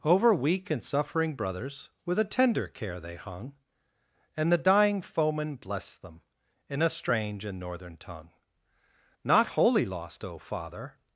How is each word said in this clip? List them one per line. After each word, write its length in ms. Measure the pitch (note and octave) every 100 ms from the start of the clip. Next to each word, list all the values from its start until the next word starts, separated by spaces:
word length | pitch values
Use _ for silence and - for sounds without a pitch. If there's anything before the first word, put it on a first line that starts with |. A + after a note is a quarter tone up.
Over 300 | D3+ F#3+ A#3
weak 380 | E3+ C#3 F#3 F#3+
and 100 | C#3
suffering 540 | - C#3+ D3 E3 D#3+
brothers, 560 | C#3 F#2+ F2+ B2+ - - _
with 120 | - F3+
a 80 |
tender 420 | G#3+ - C4 E3+ F#2
care 320 | - G#2 F2
they 180 | E2 F2
hung, 360 | G2 F2+ B2 C#3 _ _ _ _ _ _ _
And 160 | - D#3+
the 60 | E3+
dying 440 | F3 G3+ G#3 G3+
foeman 540 | - - D#3 D3+ D3+ C#3
blessed 440 | F#2+ G2 - -
them 200 | F2+ D#2+ _ _ _ _ _
in 120 | C#3+
a 80 | E3
strange 540 | - - A2+ G#2+ G2+
and 140 | G#2 F#2+
Northern 380 | F2+ F2 F2+ D#2+
tongue. 340 | - E2 D#2+ _ _ _ _ _ _ _ _ _
Not 320 | A#2+ F3 A3+
wholly 300 | - G3 A#3+
lost, 380 | G#2 F2+ E2 -
O 160 | F#2+ E2+
Father! 560 | - G2 E2 F2 C3+ _ _